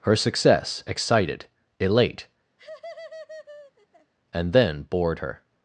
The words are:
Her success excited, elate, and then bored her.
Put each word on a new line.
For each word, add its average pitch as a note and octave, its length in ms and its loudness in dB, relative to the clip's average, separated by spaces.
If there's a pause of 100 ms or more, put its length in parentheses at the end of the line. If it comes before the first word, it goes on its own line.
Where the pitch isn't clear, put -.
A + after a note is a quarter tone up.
Her A2 140 6
success - 720 2
excited, G2 580 -2 (340)
elate, F#2+ 480 0 (2000)
and E2+ 200 -4
then D#2+ 300 2
bored E2+ 360 -2
her. C2 240 -10 (240)